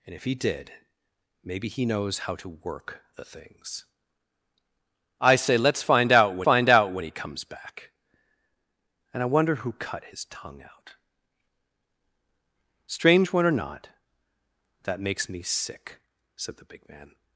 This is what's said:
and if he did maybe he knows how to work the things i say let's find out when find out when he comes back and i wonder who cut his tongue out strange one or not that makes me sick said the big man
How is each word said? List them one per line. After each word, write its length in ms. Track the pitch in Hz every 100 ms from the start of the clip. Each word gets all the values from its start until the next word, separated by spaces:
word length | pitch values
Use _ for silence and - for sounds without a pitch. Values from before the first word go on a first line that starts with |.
and 100 | -
if 80 | 87
he 120 | 127
did 360 | 131 113 73 69 - _ _ _ _ _ _
maybe 240 | 92 92 107
he 180 | -
knows 340 | 120 107 101 95
how 160 | - 90
to 120 | 95
work 520 | 80 90 71 - - _
the 100 | -
things 600 | - 80 - _ - - _ _ _ _ _ _ _ _ _ _ _ _ _ _
i 160 | 127
say 220 | 131 - 120
let's 260 | 131 -
find 280 | - 127 120
out 240 | 120 104
when 120 | 90
find 280 | 92 123 123
out 240 | 120 101
when 120 | 92
he 80 | 82
comes 320 | - 78 71
back 480 | - - - - - _ _ _ _ _ _ _ _ _ _ _ _
and 80 | 123
i 60 | 123
wonder 300 | 147 160 143
who 160 | 123
cut 320 | - - 80
his 200 | - -
tongue 380 | - - - 69
out 320 | 65 - - - _ _ _ _ _ _ _ _ _ _ _ _ _ _ _ _ _ _ -
strange 460 | - 165 180 185
one 120 | 180
or 60 | 175
not 380 | 135 71 73 - _ _ _ _ _ _ _ _ _
that 180 | - 92
makes 280 | 98 95 -
me 140 | 90
sick 560 | 90 - - - - - _ _ _ -
said 200 | - -
the 80 |
big 220 | - - _
man 300 | 76 73 _ _